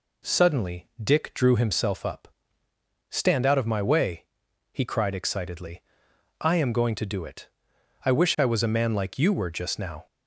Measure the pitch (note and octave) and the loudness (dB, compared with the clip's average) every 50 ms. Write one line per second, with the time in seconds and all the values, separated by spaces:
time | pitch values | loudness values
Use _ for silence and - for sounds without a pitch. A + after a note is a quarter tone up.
0 | _ _ _ _ - - - - F3+ F3 D3+ B2+ G2 F2+ F2 F2 - _ _ - | _ _ _ _ -8 -6 2 4 4 4 4 2 -2 -2 -4 -8 -12 _ _ -8
1 | G#2+ - C#3 D3+ - - _ - B2+ B2+ B2 G#2+ A#2+ A2 - - - G#2+ F#2+ - | 2 2 2 2 2 -6 _ 2 4 4 6 6 4 2 0 0 0 -2 -2 -2
2 | - G2+ - - - - _ _ _ _ _ _ _ _ _ _ _ _ _ _ | -4 -6 -6 -8 -16 -20 _ _ _ _ _ _ _ _ _ _ _ _ _ _
3 | _ _ - - - F#3+ D#3+ B2+ B2 C3+ C#3+ C#3 A2+ A2+ A2+ G#2+ G2+ G#2 D3 E3 | _ _ -10 -2 0 0 2 2 2 2 2 2 2 0 0 0 2 2 2 2
4 | C3+ F#2+ E2+ - _ _ _ _ _ _ _ _ _ _ _ - B2 - - A#2 | 0 -2 -4 -8 _ _ _ _ _ _ _ _ _ _ _ -6 -4 -2 -2 -2
5 | G#2+ G2+ F#2+ F#2+ - - - G2 F2+ F2 F2 E2 F2 F2 F2+ - _ _ _ _ | -2 -2 -2 -4 -6 -4 -4 -4 -6 -6 -8 -10 -10 -12 -14 -14 _ _ _ _
6 | _ _ _ _ _ _ _ _ - D#3+ F3 F3 D3 B2 A2 A#2+ A#2+ A#2 A2 - | _ _ _ _ _ _ _ _ -2 0 0 2 0 0 0 0 0 0 -2 -4
7 | A#2+ G2 G2+ F#2+ E2 C#2+ - - - _ _ _ _ _ _ _ _ _ _ _ | -4 -6 -4 -6 -8 -8 -12 -16 -20 _ _ _ _ _ _ _ _ _ _ _
8 | - C3+ B2+ C3 F3 E3+ - F#3 C#3 B2 A#2 G#2+ A#2 A2 A2 A2+ A#2 A2+ A2 G2+ | 0 0 2 2 2 0 2 0 2 2 2 0 0 0 0 0 0 0 0 -2
9 | G2 F#2+ - - C#3+ G3+ G3 C3 F#2+ F2 E2 - F2+ - - - G2 F2 D#2+ D2+ | -2 -4 -2 0 0 2 2 0 -2 -4 -4 -6 -6 -6 -4 -6 -6 -6 -8 -12
10 | - _ _ _ _ | -14 _ _ _ _